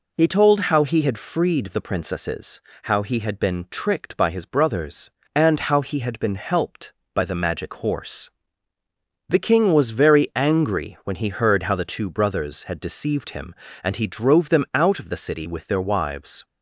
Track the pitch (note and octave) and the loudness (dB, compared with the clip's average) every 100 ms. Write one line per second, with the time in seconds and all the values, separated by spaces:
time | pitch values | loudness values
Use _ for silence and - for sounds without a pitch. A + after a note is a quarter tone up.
0 | _ - E3 G3 G#3 G#3 F#3 D#3+ C#3+ D#3+ | _ 0 2 6 6 6 2 2 4 2
1 | C#3+ A2+ - D#3+ F3+ D#3+ F#2+ G#2 - F#2 | 0 -2 -6 0 2 0 -2 -6 -2 -4
2 | D#2+ D#2+ - - - - _ - - G#2 | -4 -6 -4 -6 -6 -10 _ -16 -2 -2
3 | G2+ A#2+ G#2+ G2+ G2 F2+ F2 - - F#3+ | 0 -4 -4 -2 0 0 -6 -6 -2 -4
4 | - - F2 F2+ D#2+ C3 D#3 G2+ D2+ - | -6 -2 0 0 -4 0 0 0 -2 -4
5 | - _ _ D3 D#3+ D#3 - C#3+ C3+ D3 | -6 _ _ 2 2 2 0 0 0 -4
6 | B2 A2+ A2 F#2+ - F3+ B2 _ - _ | -4 -4 -4 -4 -2 -2 -2 _ -18 _
7 | _ - F2+ F2 F2 E2 D2+ - A2+ F2 | _ -4 -2 -2 -2 -4 -8 -6 -4 -4
8 | - - - _ _ _ _ _ _ _ | -4 -6 -6 _ _ _ _ _ _ _
9 | _ _ - F3+ - A3+ G#3+ D#3 A#2+ A2 | _ _ -2 -2 4 4 6 4 2 4
10 | D3+ D3+ D3 B2+ C#3+ D#3+ C#3 F2+ E2 - | 6 6 4 0 2 2 2 -2 -6 -10
11 | - F#2 G#2+ F#2+ A2 G2 F2+ F#2+ F2 - | -8 -4 -4 0 2 2 2 -2 -2 -4
12 | G2+ E2 G#2 F2+ D2 D2 - F2 E2+ - | -4 0 0 0 -4 -6 -6 -8 -6 -4
13 | D3+ D3 - D2+ D2+ - - - F#2+ G2+ | -2 -4 -6 -12 -12 -16 -20 -8 -6 -2
14 | G#2+ - A#2+ D#3+ D#3+ D#3 C#3 C3+ E3+ G3 | -4 0 4 4 4 0 2 0 2 0
15 | E2 - - E2 E2 E2 - G2 F#2+ G2+ | -4 -6 -4 -6 -6 -8 -2 -2 0 -2
16 | D2+ C#2+ - - - _ | -2 -4 -6 -6 -8 _